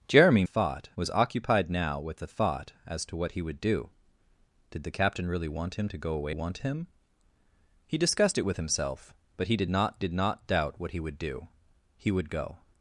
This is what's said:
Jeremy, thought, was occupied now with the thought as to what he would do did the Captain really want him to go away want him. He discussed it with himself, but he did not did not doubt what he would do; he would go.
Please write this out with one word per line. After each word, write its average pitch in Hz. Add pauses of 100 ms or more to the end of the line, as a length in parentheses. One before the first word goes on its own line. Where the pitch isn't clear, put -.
Jeremy, 139
thought, 80
was 87
occupied 110
now 80
with 78
the 78
thought 76 (120)
as -
to -
what 85
he 90
would 78
do 98 (840)
did 78
the -
Captain 98
really 87
want 80
him 104
to 82
go 80
away 76
want 82
him. 151 (1000)
He 160
discussed 180
it 90
with 95
himself, 76 (220)
but 90
he 113
did 95
not 98
did 92
not 95
doubt 78
what 85
he 87
would 78
do; 73 (500)
he -
would 92
go. 78 (240)